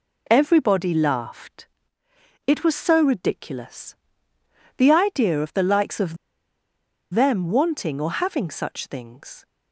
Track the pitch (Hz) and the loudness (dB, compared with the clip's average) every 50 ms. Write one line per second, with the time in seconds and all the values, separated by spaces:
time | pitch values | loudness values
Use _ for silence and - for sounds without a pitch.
0 | _ _ _ _ _ _ 226 262 294 - 339 320 254 214 196 185 196 180 165 160 | _ _ _ _ _ _ 4 4 4 4 4 4 4 2 0 0 0 0 0 2
1 | 156 147 135 123 117 113 - - - - _ - - _ _ _ _ _ _ _ | 2 2 0 -2 -4 -8 -14 -18 -20 -20 _ -20 -20 _ _ _ _ _ _ _
2 | _ _ _ _ _ _ _ _ _ - 302 - - 330 - - - - 320 320 | _ _ _ _ _ _ _ _ _ -2 -2 0 0 -2 -2 0 0 2 2 4
3 | 311 277 254 175 - 170 - _ - - 135 123 117 - - - - - - _ | 4 2 0 0 -2 -4 -4 _ -10 -10 -10 -10 -10 -12 -16 -20 -20 -20 -20 _
4 | _ _ _ _ _ _ _ _ _ _ _ _ _ _ _ _ 247 277 302 339 | _ _ _ _ _ _ _ _ _ _ _ _ _ _ _ _ 4 4 6 4
5 | 392 415 _ - 233 185 160 147 151 156 _ 196 180 185 202 202 208 190 - - | 2 0 _ 0 0 2 2 0 -2 -2 _ -2 0 2 2 0 0 -2 -4 -4
6 | 196 165 160 - _ _ _ _ _ _ _ _ _ _ _ _ _ _ _ _ | -4 -4 -4 -12 _ _ _ _ _ _ _ _ _ _ _ _ _ _ _ _
7 | _ _ 180 214 262 285 247 190 180 165 196 254 320 349 311 - - 165 135 139 | _ _ 0 0 2 2 2 0 -2 0 0 0 0 0 -4 -4 -6 -6 -4 -4
8 | 151 165 170 - 359 381 - 294 185 160 - - 165 - _ - - _ - 127 | -4 -4 -4 -4 -4 -4 -4 -4 -6 -4 -6 -8 -8 -8 _ -12 -12 _ -10 -12
9 | 120 117 117 135 - - - - _ _ _ _ _ _ | -12 -14 -18 -20 -20 -20 -20 -20 _ _ _ _ _ _